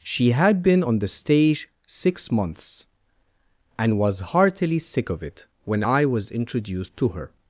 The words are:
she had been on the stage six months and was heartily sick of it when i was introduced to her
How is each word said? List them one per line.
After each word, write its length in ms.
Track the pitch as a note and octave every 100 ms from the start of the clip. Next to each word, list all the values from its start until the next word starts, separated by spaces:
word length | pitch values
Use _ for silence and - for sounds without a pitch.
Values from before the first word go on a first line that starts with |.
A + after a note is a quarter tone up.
she 280 | - - A#2+
had 320 | B2 F#3+ G3
been 200 | F3+ F#3
on 180 | D3+ A2
the 80 | G2
stage 640 | - - D3+ D#3 D3 - _ -
six 440 | - F#3+ F3+ -
months 560 | A2+ F2+ D#2+ - - - _ _ _ _ _ _ _ _ -
and 220 | A2+ G#2
was 200 | G#2 F#2+
heartily 600 | F#2+ F3 G3 F#3 E3+ D#3+
sick 300 | - - -
of 140 | E2+
it 240 | D2+ - - _
when 180 | - G#2+
i 260 | G#2+ C3+ D3
was 240 | A#2+ G#2
introduced 680 | A#2 A#2 B2+ G#2 F#2 F#2 -
to 120 | B2
her 220 | D#2+ C2+ _